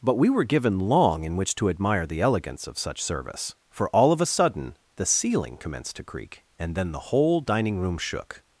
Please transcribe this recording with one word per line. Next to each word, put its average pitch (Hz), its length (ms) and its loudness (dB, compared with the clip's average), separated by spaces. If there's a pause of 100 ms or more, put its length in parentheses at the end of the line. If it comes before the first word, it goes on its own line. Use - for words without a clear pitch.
But 123 140 4
we 147 120 6
were 262 140 2
given 120 360 2
long 95 440 2
in 80 120 -4
which 95 200 -2
to 104 140 2
admire 90 380 0
the 80 140 -4
elegance 92 440 0
of - 140 -10
such - 240 -6
service, - 520 -6 (140)
for - 200 -2
all 131 220 6
of 165 80 2
a 175 60 2
sudden 95 500 0 (200)
the 95 100 -4
ceiling 220 520 0
commenced - 400 -10
to - 60 -12
creak - 400 -14 (140)
and 82 180 -6
then 90 160 -2
the 73 200 -8
whole 156 300 2
dining 110 380 0
room 90 180 -2
shook. - 460 -8 (160)